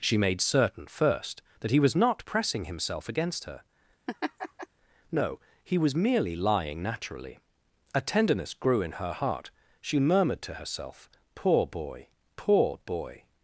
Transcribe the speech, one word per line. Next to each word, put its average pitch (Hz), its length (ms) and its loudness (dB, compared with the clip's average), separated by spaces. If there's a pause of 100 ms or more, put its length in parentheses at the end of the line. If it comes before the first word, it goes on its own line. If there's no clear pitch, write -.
She - 160 2
made 95 240 2
certain 117 460 2
first - 560 -2 (160)
that 110 120 -4
he 143 100 6
was 131 140 4
not 220 300 2
pressing 127 400 -4
himself 82 440 -6
against 165 360 -4
her. 69 180 -14 (1500)
No, 117 280 -2 (240)
he 180 140 -2
was 151 180 2
merely 175 400 2
lying 85 480 0
naturally. 67 560 -8 (540)
A 139 80 2
tenderness 156 540 0
grew 123 260 2
in 82 120 -4
her 90 200 -4
heart. 92 400 -4 (300)
She - 180 0
murmured 156 440 2
to 82 100 -10
herself, 76 560 -12 (260)
"Poor 156 320 4
boy, 69 400 -8 (300)
poor 165 480 2
boy." 78 400 -6 (180)